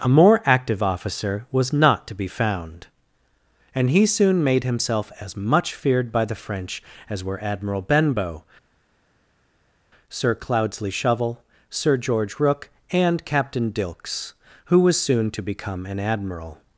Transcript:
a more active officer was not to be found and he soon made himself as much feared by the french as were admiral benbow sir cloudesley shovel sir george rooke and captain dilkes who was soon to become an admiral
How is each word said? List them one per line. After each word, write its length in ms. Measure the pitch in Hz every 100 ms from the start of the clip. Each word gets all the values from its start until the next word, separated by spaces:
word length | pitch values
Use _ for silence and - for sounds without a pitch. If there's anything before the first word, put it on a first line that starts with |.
a 60 | 127
more 320 | 143 185 220 -
active 340 | 131 127 101
officer 640 | 101 92 104 - 104 101 117
was 200 | 131 131
not 360 | 147 151 113 -
to 80 |
be 120 | 101 95
found 600 | - 110 95 80 82 - _ _ _ _ _ _ _ _
and 160 | 135 127
he 160 | 170 208
soon 360 | - 196 185
made 200 | 143 131
himself 480 | 123 120 - 110 104 -
as 160 | 98 98
much 380 | 104 156 -
feared 360 | - 143 127 123
by 140 | 113
the 80 | 110
french 480 | 107 - 98 92 - - - -
as 160 | 101
were 160 | 92 95
admiral 400 | 104 101 101 98
benbow 600 | 92 147 156 110 90 78 _ _ _ _ _ _ _ _ _ _ _ _ _ _ _ _ _
sir 280 | - 127 110
cloudesley 560 | - 117 110 - 104
shovel 520 | - 127 117 117 120 _ _ _
sir 280 | - 156 131
george 420 | 120 113 104 -
rooke 320 | 147 143 - _ _
and 320 | 180 175 170
captain 480 | - 147 131 127 117
dilkes 640 | 104 92 - - - - _ _ - _
who 120 | 175
was 220 | 180 170
soon 320 | - 120 110
to 100 | 104
become 440 | 95 101 - 92 95
an 120 | 98
admiral 640 | 104 110 98 85 80 73 _